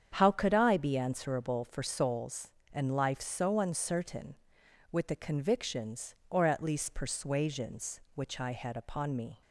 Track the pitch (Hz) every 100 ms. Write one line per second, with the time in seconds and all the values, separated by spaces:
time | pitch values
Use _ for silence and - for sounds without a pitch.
0 | _ - 196 196 202 208 233 190 143 135
1 | 127 127 - 131 120 120 120 - 131 -
2 | 131 120 120 - - _ _ - 135 135
3 | 135 135 - - 185 214 185 165 - 175
4 | 175 - - - _ _ _ _ _ 170
5 | - 147 - 147 143 247 - 127 110 117
6 | - - _ 185 165 - 160 147 - -
7 | 131 - 139 139 156 135 113 107 - -
8 | - - 135 - 127 120 127 117 - 147
9 | 147 127 117 - _